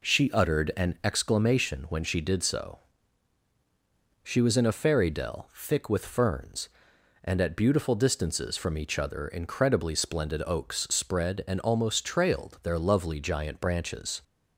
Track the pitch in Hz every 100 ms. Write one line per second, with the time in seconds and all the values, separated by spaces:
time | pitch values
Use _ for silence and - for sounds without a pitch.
0 | - - 131 107 85 78 78 - 90 -
1 | 104 - - 110 110 127 - 67 69 80
2 | 85 90 80 92 - - - - _ _
3 | _ _ _ _ _ _ _ _ _ _
4 | _ _ - 123 120 117 117 - 156 143
5 | 87 71 60 - - - - 147 - 104
6 | - - 120 69 - - - _ _ _
7 | _ _ - 92 87 87 113 147 - 107
8 | 131 - 85 - 60 - 90 78 76 -
9 | 73 - 73 87 85 - 135 107 82 78
10 | - 82 76 76 80 82 - - - -
11 | - 90 85 98 - 95 113 113 113 -
12 | - - 180 - - - 87 85 87 104
13 | 85 78 71 76 76 78 92 87 82 -
14 | - - _ _ _